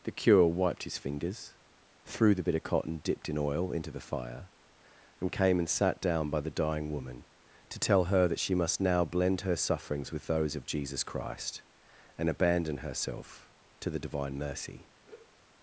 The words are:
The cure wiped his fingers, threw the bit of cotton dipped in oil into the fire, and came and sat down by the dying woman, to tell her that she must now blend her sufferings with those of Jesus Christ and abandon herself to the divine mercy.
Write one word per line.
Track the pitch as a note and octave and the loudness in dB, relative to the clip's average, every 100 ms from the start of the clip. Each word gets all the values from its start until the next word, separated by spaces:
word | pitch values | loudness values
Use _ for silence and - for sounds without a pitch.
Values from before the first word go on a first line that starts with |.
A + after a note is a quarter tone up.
The | - | -8
cure | - - G2+ E2+ | 0 8 8 8
wiped | E2+ F#2 - | 4 0 -2
his | - - | -8 -6
fingers, | - C#2+ E2+ A2 - - _ _ _ _ | -6 -4 -4 -6 -14 -20 _ _ _ _
threw | - - A2 | -14 4 4
the | F#2+ | 6
bit | E2+ | 2
of | D#2+ | 0
cotton | - E2 - D#2+ | 0 0 0 -4
dipped | - - - | -2 -4 -2
in | D2+ | 0
oil | D2 D2 F2+ | 0 0 -2
into | D#2+ D#2 | -4 -6
the | C2+ | -10
fire, | - C#2+ A#1+ B1 F#2 - - _ - - - _ | -6 -6 -6 -10 -14 -20 -20 _ -20 -20 -20 _
and | F#2 | -4
came | - F#2+ F2+ | 2 4 4
and | E2+ | 0
sat | - F#2+ - | 2 0 2
down | F2+ E2 D2+ | 0 0 0
by | D2+ | -2
the | D2 | -2
dying | D2 D#2 D#2 D2+ | -2 0 0 -2
woman, | D2 B1+ B1 - _ - - - | -6 -6 -12 -16 _ -20 -20 -16
to | G2 | -6
tell | - G2 | 2 2
her | E2+ F#2+ F2+ | 4 4 4
that | E2 | 2
she | - | 0
must | F2+ E2 - | 0 0 0
now | F#2+ F2+ | 2 2
blend | E2+ F2+ F#2 F#2 | 2 2 2 2
her | F#2 | 0
sufferings | E2+ - E2 - C#2+ C2 | -2 0 -2 -2 -6 -4
with | D#2 | -8
those | - D#2+ D#2 | -2 0 0
of | D2 | -4
Jesus | B1+ D2+ C2+ C#2 | -4 -4 -4 -6
Christ | - C2+ A1+ A#1 - - - _ - - - - | -6 -6 -6 -8 -10 -12 -20 _ -20 -20 -18 -2
and | E2 | -2
abandon | D2+ F2 F2 D#2+ C#2 | 2 2 2 0 -4
herself | C#2+ B1+ - A1+ - - - - - _ | -6 -6 -6 -8 -12 -18 -20 -20 -20 _
to | F2+ | -4
the | D#2 | -4
divine | C#2 D2 C#2 C#2 | -4 -4 -4 -4
mercy. | D2 C#2 - - - _ - - - _ _ _ | -6 -6 -10 -14 -20 _ -20 -20 -20 _ _ _